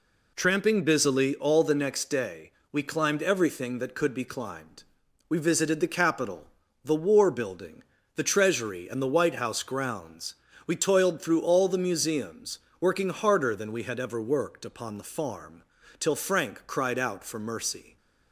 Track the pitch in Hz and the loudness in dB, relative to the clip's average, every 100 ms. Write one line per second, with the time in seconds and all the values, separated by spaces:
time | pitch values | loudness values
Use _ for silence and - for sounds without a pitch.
0 | _ _ _ - 180 196 208 214 151 151 | _ _ _ 0 2 2 2 2 2 4
1 | 139 131 135 147 143 156 151 147 143 - | 4 2 0 0 2 4 4 2 0 -4
2 | - 139 113 82 80 _ _ 147 143 160 | -2 -2 -2 -8 -18 _ _ -6 -4 -2
3 | 151 151 156 196 160 - 123 123 127 - | 0 0 0 2 2 0 -6 -6 -8 -2
4 | 147 123 123 - 110 85 80 - _ _ | -2 -2 -8 -8 -8 -10 -16 -20 _ _
5 | _ _ _ 165 151 156 156 156 170 - | _ _ _ 0 2 2 2 0 -2 2
6 | 175 - 113 85 - _ _ _ 147 156 | 0 0 -6 -8 -16 _ _ _ -2 0
7 | 175 214 190 123 107 90 87 - _ _ | 6 6 6 2 -6 -8 -14 -16 _ _
8 | _ - 151 202 190 143 110 92 90 127 | _ -4 0 4 4 2 -4 -8 -8 -4
9 | 131 156 170 127 120 104 - 135 131 104 | 2 2 2 0 -2 -4 -4 -4 -4 -6
10 | 82 82 - - _ - - 175 - 190 | -10 -14 -14 -14 _ -14 -6 -2 4 6
11 | 185 160 - 165 170 180 190 185 180 165 | 4 0 0 0 4 4 4 2 0 0
12 | 156 156 95 80 - - _ _ 180 185 | 0 -2 -4 -12 -14 -16 _ _ 0 0
13 | 190 - 214 202 131 104 107 113 110 120 | -4 0 2 4 2 -2 -6 -6 -6 -6
14 | 123 117 110 143 101 - 110 - 117 104 | -6 -6 -2 -2 -2 -10 -16 -12 -10 -10
15 | - - 143 92 78 85 _ _ - - | -10 -6 -6 -6 -14 -20 _ _ -20 -4
16 | 160 139 - 190 143 120 - - 127 123 | -2 -2 0 0 0 -8 -6 -4 -2 -2
17 | 127 98 - 113 107 113 - - - _ | -2 -4 -12 -10 -8 -6 -6 -8 -14 _
18 | _ _ _ | _ _ _